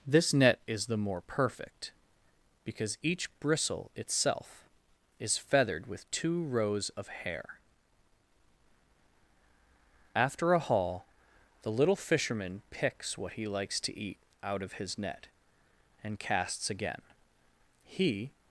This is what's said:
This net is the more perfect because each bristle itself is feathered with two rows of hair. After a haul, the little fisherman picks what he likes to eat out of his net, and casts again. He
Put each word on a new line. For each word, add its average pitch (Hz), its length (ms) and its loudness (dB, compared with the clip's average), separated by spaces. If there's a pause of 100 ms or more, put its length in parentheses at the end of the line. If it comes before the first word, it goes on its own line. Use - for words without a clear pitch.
This 151 280 6
net 135 240 8 (100)
is 110 200 -4
the 113 100 0
more 101 240 -2
perfect - 720 -4 (720)
because 110 380 -4
each 175 240 -2 (120)
bristle 123 560 0
itself - 760 -2 (480)
is - 180 -2
feathered 104 500 2
with - 220 -10
two 170 360 -2
rows 107 520 0
of 98 100 -10 (160)
hair. 85 200 -6 (2750)
After 143 380 4
a 175 60 6
haul, 90 480 2 (560)
the 120 60 -2
little 143 260 4
fisherman 104 680 -2 (100)
picks - 460 -4
what 90 160 -6
he 110 140 -6
likes 98 340 -2
to - 180 -8
eat 101 180 -6 (260)
out 98 200 -2
of 92 100 -8
his 95 240 -8
net, 98 300 -6 (760)
and 107 160 -8
casts - 500 -2
again. 101 320 -6 (840)
He 127 460 -2 (200)